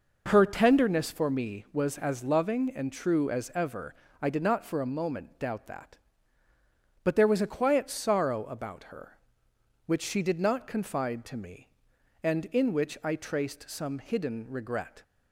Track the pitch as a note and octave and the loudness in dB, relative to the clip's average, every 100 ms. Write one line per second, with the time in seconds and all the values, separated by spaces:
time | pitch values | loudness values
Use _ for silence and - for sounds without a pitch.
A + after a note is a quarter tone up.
0 | _ _ - G#3 G3 - A#3 C#4 A#3 E3 | _ _ 6 6 6 6 6 8 6 2
1 | D#3 - C#3+ C3 A2+ G2+ - D3 C#3+ - | -2 -2 0 0 -2 -8 -6 -2 -2 0
2 | D3 B2+ B2 D#3 E3+ A#3+ C4 B3+ C3+ - | -4 -4 2 2 2 -2 -2 -4 -6 -4
3 | F3+ E3 C#3 B2 - F3 E3 A2 D2+ - | 0 2 2 -2 -4 -4 -4 -6 -10 -16
4 | _ _ C#3+ D3+ F3+ A3+ - D#3 B2+ C#3+ | _ _ -4 0 0 -2 -2 -4 -4 -4
5 | E3 A2+ - _ B2+ G#2+ - G1+ - - | -4 -6 -10 _ -6 -6 -10 -16 -16 -20
6 | _ _ _ _ _ _ _ _ _ _ | _ _ _ _ _ _ _ _ _ _
7 | F3+ F#3+ G#3+ G#3 G3+ - B3+ C#4+ - - | 2 4 6 4 0 0 4 4 0 -6
8 | - G3 D3+ A2+ G#2 A#2+ A2+ F2+ - - | 0 2 2 0 -6 -8 -10 -10 -16 -18
9 | - _ _ _ _ _ _ _ - D#3+ | -18 _ _ _ _ _ _ _ -4 -4
10 | - G#3 F3+ E3+ G3 B3+ - A3 F#3+ C#3+ | -2 -2 -2 0 0 0 -4 -6 -4 -2
11 | B2+ A#2+ - B2 F2+ F2 _ _ _ _ | -2 -4 -8 -10 -10 -16 _ _ _ _
12 | _ _ D#3+ D#3+ D#3 A#3+ C4 D3+ D3+ - | _ _ -2 -2 0 0 2 2 -2 -4
13 | D#3 D#3 - D3+ C#3+ - - - D3+ C#3 | -4 -4 -2 -2 -2 -8 -16 -8 -6 -8
14 | - A3+ D3+ A2+ A#2 C3 A2+ A#2 - - | -4 -4 -2 -6 -8 -10 -4 -6 -6 -16
15 | _ _ _ | _ _ _